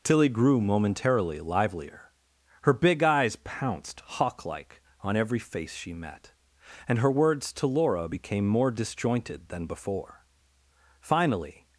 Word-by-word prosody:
Tilly 155 -2 +5
grew 125 +2 +4
momentarily 100 -4 +1
livelier; - - -3 0.5
her 145 - +6
big 170 +3 +4
eyes 145 -8 +4
pounced, - - -7
hawk - - -3
like, - - -10 0.2
on 100 +1 -2
every 110 +2 +1
face 85 -8 -9
she 85 - -10
met, 85 -2 -14 0.5
and 120 -2 +1
her 135 +4 +4
words 150 0 +2
to 145 - -1
Laura 130 - +1
became 100 +4 -3
more 120 +5 +3
disjointed 115 -5 -4
than 85 -1 -8
before. 95 -6 -8 0.8
Finally - - 0
115 Hz, 130 wpm, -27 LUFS, 100-140 Hz, 0.8 s, her